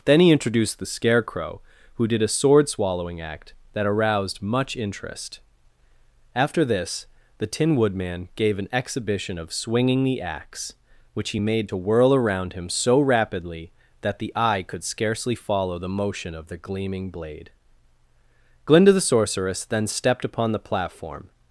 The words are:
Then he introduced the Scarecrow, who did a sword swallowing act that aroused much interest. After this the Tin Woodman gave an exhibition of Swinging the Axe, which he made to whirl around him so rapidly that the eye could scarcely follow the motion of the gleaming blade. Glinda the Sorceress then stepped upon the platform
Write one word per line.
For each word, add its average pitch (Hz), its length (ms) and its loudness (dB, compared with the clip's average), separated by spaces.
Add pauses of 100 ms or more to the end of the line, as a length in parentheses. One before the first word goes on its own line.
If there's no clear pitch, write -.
Then 143 140 6
he 180 120 8
introduced 117 480 2
the 95 60 -8
Scarecrow, 113 760 -2 (340)
who 117 120 0
did 110 140 0
a 107 60 2
sword 143 420 4
swallowing 87 520 -4
act 78 320 -12 (200)
that 104 120 -2
aroused 104 560 0
much 120 340 -2
interest. - 640 -10 (960)
After 151 300 2
this 101 400 -4 (320)
the 107 100 -4
Tin 156 280 0
Woodman 92 600 -2
gave 107 240 0
an 98 120 -8
exhibition 104 680 -4
of 82 120 -12
Swinging 127 520 0
the 131 180 -2
Axe, - 520 -10 (420)
which - 160 -4
he 110 80 -4
made 107 320 0
to 101 100 -6
whirl 117 380 4
around 95 400 0
him 87 140 -10
so 123 300 2
rapidly 95 720 0 (300)
that 104 160 -2
the 107 180 -8
eye 107 280 2
could 90 200 -10
scarcely 113 520 -4
follow 95 420 -2
the 90 120 -6
motion 98 460 -4
of 80 120 -12
the 87 100 -10
gleaming 95 540 -6
blade. 80 400 -12 (1120)
Glinda 185 260 8
the 190 100 4
Sorceress 98 640 0
then 110 220 -2
stepped - 380 0
upon 113 280 -2
the 104 60 -2
platform 85 680 -6 (220)